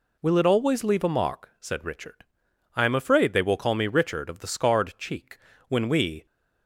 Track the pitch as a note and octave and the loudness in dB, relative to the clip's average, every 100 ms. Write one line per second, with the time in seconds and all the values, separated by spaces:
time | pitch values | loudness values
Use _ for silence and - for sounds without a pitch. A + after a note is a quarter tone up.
0 | _ _ D#3 F3 F3 G3+ C#4 B3+ G#3+ G3+ | _ _ 0 4 4 4 2 0 0 0
1 | F3 C#3+ D#2 - - _ - D2+ D#2+ D2+ | 0 0 -2 -4 -18 _ -8 -8 -8 -10
2 | - _ - _ _ _ _ - A#2 C3 | -16 _ -20 _ _ _ _ -2 0 0
3 | - C#4+ - G2 F#2 G2 A#2+ A2 G#2+ C3 | 2 2 4 2 2 0 0 0 0 0
4 | D#3+ D#2+ D2 F2 - - B2 A2+ F2 - | 0 -6 -8 -12 -10 -2 2 2 -2 -8
5 | - G2+ _ - _ _ _ B2+ A2+ D#3 | -10 -10 _ -20 _ _ _ -2 0 0
6 | F#2 D#2 _ _ _ _ | -2 -6 _ _ _ _